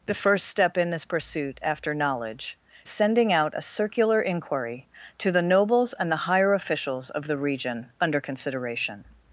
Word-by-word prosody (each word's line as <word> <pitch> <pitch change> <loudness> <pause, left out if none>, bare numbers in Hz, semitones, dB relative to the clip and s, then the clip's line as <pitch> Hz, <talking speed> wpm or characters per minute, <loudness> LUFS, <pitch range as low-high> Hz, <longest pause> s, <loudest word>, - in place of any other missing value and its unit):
The 205 - -1
first 200 -2 +4
step 180 0 +2
in 175 -1 +1
this 165 -2 -2
pursuit 150 -5 -2
after 155 0 -3
knowledge 135 -5 -4 0.3
sending 220 0 +2
out 155 -2 +2
a - - -6
circular 220 +1 +2
inquiry 135 - -5 0.3
to 195 -3 0
the 180 - +4
nobles 210 +8 +3
and 180 -4 -3
the 155 +1 -1
higher 190 +2 +4
officials 145 -9 -2
of 150 -1 -6
the 150 -2 -2
region 125 -4 -4
under 155 -5 +2
consideration. 125 -6 -3
155 Hz, 160 wpm, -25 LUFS, 135-190 Hz, 0.3 s, first